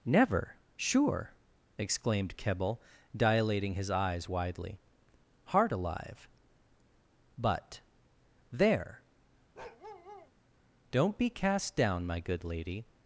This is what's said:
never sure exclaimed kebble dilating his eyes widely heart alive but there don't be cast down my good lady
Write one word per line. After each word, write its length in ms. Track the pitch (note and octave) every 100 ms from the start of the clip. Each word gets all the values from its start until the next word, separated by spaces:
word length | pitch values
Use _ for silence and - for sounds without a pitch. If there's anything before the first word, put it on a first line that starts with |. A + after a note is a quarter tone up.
never 540 | A#2 E3 B3+ F#2 - - _
sure 600 | - - B3+ C#4+ - - - _ _ _ -
exclaimed 580 | G#2+ - A#2+ G#2 F#2+
kebble 460 | - - F#2 F#2+ A#2 - - _
dilating 600 | A2 A2+ A2+ A2 G#2 G2
his 160 | F#2 G2
eyes 400 | F#2+ F#2+ F2 -
widely 500 | F2+ F2 F2+ F2+ F#2+ _ _ _ _ _ _
heart 280 | - G3 A3+
alive 560 | F#2 F2 E2 - - - _ _ _ _ _ _ _ _ _ _ -
but 420 | A#2 E2 - - _ _ _ _ _ _ _
there 500 | A#2+ G#3 C#3+ - - _ _ _ _ _ - A4+ - G#4 F#4+ F4+ G4+ - _ _ _ _ _ _
don't 260 | B2+ F3+ G#3
be 140 | A#3+
cast 460 | - G3 G3 - -
down 300 | A2 F2+ F2
my 140 | E2+
good 240 | E2+ F2
lady 400 | E2+ E2 E2 F#2+ A#2 _